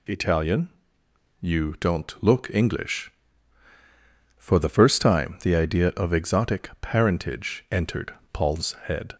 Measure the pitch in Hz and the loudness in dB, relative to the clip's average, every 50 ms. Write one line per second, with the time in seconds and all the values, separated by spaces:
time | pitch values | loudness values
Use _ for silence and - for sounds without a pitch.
0 | _ - 101 - - 98 85 80 80 78 95 143 175 - _ _ _ _ _ _ | _ -8 -8 -4 0 0 2 2 2 0 0 0 -2 -4 _ _ _ _ _ _
1 | _ _ _ _ _ _ _ _ - 87 82 82 78 76 78 - - 90 85 78 | _ _ _ _ _ _ _ _ -4 -2 0 0 0 -2 -4 -2 0 0 0 0
2 | 78 - - - - 101 127 127 - - - 104 117 110 78 - - - - - | -4 -8 -12 0 4 4 4 4 0 -2 0 2 2 2 0 -2 -4 -6 -8 -8
3 | - - _ _ _ _ _ _ _ _ _ _ _ - - - _ - _ _ | -8 -14 _ _ _ _ _ _ _ _ _ _ _ -20 -20 -20 _ -20 _ _
4 | _ _ _ _ _ _ _ _ - - 98 85 76 78 - - 110 139 - - | _ _ _ _ _ _ _ _ -2 2 2 2 2 2 6 6 6 6 6 4
5 | - 117 95 80 65 - 80 - - 92 85 82 82 78 87 87 87 87 - - | 4 4 4 2 0 -4 -10 -4 0 2 2 2 2 2 2 2 2 2 0 -2
6 | 95 85 85 82 82 - 90 95 117 - 107 95 - - - _ - - - 113 | -2 0 0 -2 0 0 0 0 0 0 -4 -4 -6 -14 -16 _ -10 -2 0 2
7 | 117 104 90 85 - - 64 60 - - - - _ _ - 92 80 - - - | 2 2 2 0 -4 -8 -8 -8 -8 -10 -10 -12 _ _ -2 -2 -2 -2 -6 -8
8 | - - - - _ _ - - 82 73 76 82 80 - - - - - 82 - | -8 -8 -14 -18 _ _ -4 -2 0 0 0 -2 -6 -8 -10 -10 -6 -6 -6 -6
9 | - - - | -6 -10 -14